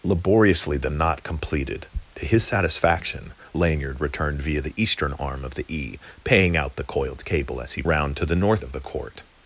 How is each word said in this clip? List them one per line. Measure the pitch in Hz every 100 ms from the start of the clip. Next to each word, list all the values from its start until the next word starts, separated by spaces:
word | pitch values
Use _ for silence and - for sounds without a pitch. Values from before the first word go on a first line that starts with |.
Laboriously | 90 87 92 110 107 82 - 73
the | 65
knot | 73 80 73
completed | - 82 - 76 67 - - - -
to | -
his | - 113
satisfaction | - 101 85 - 85 85 - - - - -
Lanyard | 80 85 76 69 65
returned | 73 - 76 73
via | 76 73
the | 69 -
eastern | 110 - 71
arm | 69 69 67
of | 64
the | - -
E, | 80 65 - - -
paying | - 110 90 82
out | 65 -
the |
coiled | - 71 67 65
cable | - 80 67 62
as | 62
he | -
round | 76 78 73 69
to | 76
the | 85
north | 101 107
of | 65
the | 67
court. | - - - - - _